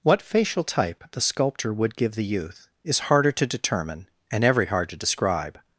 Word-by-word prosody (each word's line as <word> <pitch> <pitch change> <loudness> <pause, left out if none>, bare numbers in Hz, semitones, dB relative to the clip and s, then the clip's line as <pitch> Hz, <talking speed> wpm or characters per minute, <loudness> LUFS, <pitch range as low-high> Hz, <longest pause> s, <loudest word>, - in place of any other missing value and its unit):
What 160 +6 +5
facial 215 -4 +1
type 85 - -2
the - - -8
sculptor 135 -5 +1
would 110 +1 -1
give 115 -4 -1
the 110 -1 -3
youth 100 -6 -6 0.2
is - - 0
harder 145 0 +6
to 140 - +1
determine, 90 - -4 0.2
and 115 +2 +1
every 125 -1 +5
hard 90 -5 -1
to - - -11
describe. - - -1
115 Hz, 185 wpm, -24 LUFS, 100-140 Hz, 0.2 s, harder